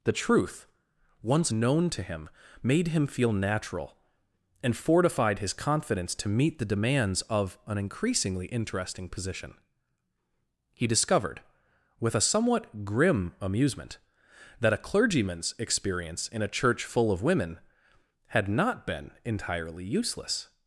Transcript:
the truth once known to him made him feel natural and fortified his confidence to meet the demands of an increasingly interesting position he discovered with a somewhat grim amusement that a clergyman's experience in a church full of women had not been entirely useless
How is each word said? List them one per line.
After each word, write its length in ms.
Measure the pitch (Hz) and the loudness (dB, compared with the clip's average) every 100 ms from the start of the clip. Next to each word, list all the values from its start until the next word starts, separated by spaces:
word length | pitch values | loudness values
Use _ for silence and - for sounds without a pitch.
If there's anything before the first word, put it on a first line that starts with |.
the 80 | - | 0
truth 540 | 104 - 226 92 - - _ _ _ _ _ | -2 4 4 2 -8 -20 _ _ _ _ _
once 320 | 107 151 165 | 0 2 2
known 400 | 110 117 151 170 | 2 2 2 0
to 140 | - | -2
him 240 | 90 82 76 _ - - | -8 -8 -12 _ -20 -4
made 260 | 117 156 170 | 2 2 2
him 200 | 160 143 | 2 0
feel 240 | - 117 | 2 2
natural 640 | 101 98 107 - 87 69 _ _ _ _ _ _ _ | 4 2 0 -2 -8 -8 _ _ _ _ _ _ _
and 140 | 127 110 | -2 0
fortified 640 | - 170 175 - 110 98 | 4 4 4 2 0 0
his 120 | 92 | -4
confidence 640 | - - 151 - 95 87 | -4 -2 -2 0 -4 -2
to 140 | - 104 | -4 0
meet 320 | 107 156 - | 2 2 0
the 40 | |
demands 580 | 104 101 113 143 101 92 | -2 0 2 2 2 -2
of 360 | - 107 98 - - | 0 0 0 -6 -6
an 120 | 104 | -4
increasingly 680 | 101 - 226 247 104 92 90 | -4 -2 -2 0 -2 -4 -4
interesting 600 | 120 107 95 92 - 90 | -4 -4 -4 -6 -10 -10
position 460 | - 92 85 - - _ _ _ _ _ _ _ _ _ _ _ | -6 -6 -8 -12 -18 _ _ _ _ _ _ _ _ _ _ _
he 120 | _ 120 | _ 0
discovered 560 | 110 - 180 87 - _ _ _ _ _ _ | 2 4 2 2 -8 _ _ _ _ _ _
with 160 | 113 | -2
a 60 | 113 | 0
somewhat 640 | - 214 240 233 - 107 | 2 2 2 0 -2 -10
grim 500 | 101 110 175 123 87 - | -4 4 4 4 -2 -6
amusement 580 | 98 101 139 90 65 - _ _ _ - - - | -4 0 0 0 -12 -18 _ _ _ -20 -20 0
that 120 | 110 | 2
a 60 | 107 | 2
clergyman's 760 | - 196 247 160 95 87 - - | 0 4 4 4 0 -2 -6 -6
experience 720 | 113 - 98 90 82 85 - | -4 -2 -2 -4 -6 -8 -6
in 140 | 110 | -4
a 60 | 101 | -4
church 360 | - 127 117 | 2 2 0
full 260 | - 123 113 | 0 2 2
of 120 | 92 | 2
women 360 | 127 185 82 85 - _ _ _ _ _ _ | 2 2 0 -8 -18 _ _ _ _ _ _
had 200 | 117 98 | -2 0
not 380 | 110 220 - - | 0 0 -2 -6
been 240 | 80 71 - | -8 -10 -10
entirely 600 | 117 104 - 87 82 82 | -6 -4 -4 -6 -6 -10
useless 680 | 92 190 233 - - - - _ | -4 -2 -2 -6 -6 -8 -8 _